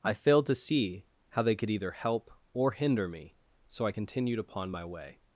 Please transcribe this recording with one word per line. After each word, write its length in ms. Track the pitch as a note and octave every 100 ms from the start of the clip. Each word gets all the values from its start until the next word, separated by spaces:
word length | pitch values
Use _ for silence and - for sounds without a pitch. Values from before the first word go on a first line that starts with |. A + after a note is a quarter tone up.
I 100 | A2
failed 340 | G#2+ D3 D3 C#3+
to 80 |
see 500 | C3 - D#3 G2+ F#2 - _ _
how 140 | -
they 120 | A2+
could 140 | G#2+ G#2+
either 220 | G#2+ F#2
help 400 | - A#2 A2+ - - _
or 180 | B2 C3
hinder 360 | - D3 A#2 F#2
me, 280 | E2 D#2 _ _ _ _
so 160 | -
I 60 | A2
continued 500 | G2 G#2 C3 B2 A#2
upon 320 | G#2 G2 F#2
my 160 | F2
way. 320 | E2+ E2+ C#2 - _